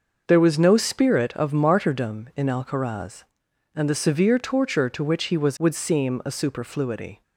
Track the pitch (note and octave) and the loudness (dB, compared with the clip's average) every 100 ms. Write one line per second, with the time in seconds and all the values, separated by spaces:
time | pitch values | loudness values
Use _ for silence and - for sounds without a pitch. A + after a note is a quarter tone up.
0 | _ _ - E3+ E3+ D3+ F3 A3+ - - | _ _ 2 6 6 4 4 4 2 0
1 | C4 E3 A#2+ - D3 D3+ D3+ F#3+ E3+ C3 | 2 2 0 -4 -2 2 2 2 0 -2
2 | A#2 G#2+ A2+ - C#3 B2+ C3 C3+ B2+ G#2+ | -4 -6 -10 -4 -2 -2 -4 -4 -4 -6
3 | F#2 - _ _ _ _ _ D3+ D3 D3 | -10 -14 _ _ _ _ _ -4 -2 0
4 | F3 D3 G3 A#3+ - C4 C4 - B2+ - | 0 2 2 2 0 -2 0 0 -2 -2
5 | D3 E3 - E3+ D3 - E3 D3+ - D#3 | -2 -2 -2 0 0 0 -2 -2 -2 0
6 | C3 B2+ C#3 - D3 B2 A#2 D3+ C3 G#2 | 0 -2 -6 -4 -4 -4 -8 -6 -6 -6
7 | G2 A2+ _ | -10 -16 _